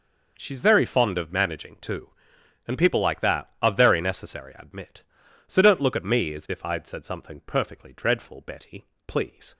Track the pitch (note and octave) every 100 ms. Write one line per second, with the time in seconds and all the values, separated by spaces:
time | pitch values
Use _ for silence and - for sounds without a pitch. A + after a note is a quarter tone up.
0 | _ _ _ _ - C3 F3+ G#3 B2 C3
1 | A#2 F2+ E2 F#2+ F#2+ D#2+ - - - F2+
2 | - _ _ _ _ _ - B2 E3+ A2+
3 | F#2 D#2+ G#2+ D#2+ - _ A#2 G2 B2 E2+
4 | F#2 F#2+ - - C2+ D2+ D#2 F#2+ F2+ -
5 | _ _ _ _ _ - G3+ F3+ C#3 G2
6 | F2+ A#2+ D#2+ D2+ - F2+ E2+ E2+ - D#2+
7 | - F2 - D2+ - C#3 A2 - C#2 -
8 | A2+ B2 - C#2 - C#2 - G2+ _ _
9 | - D3 C3+ _ -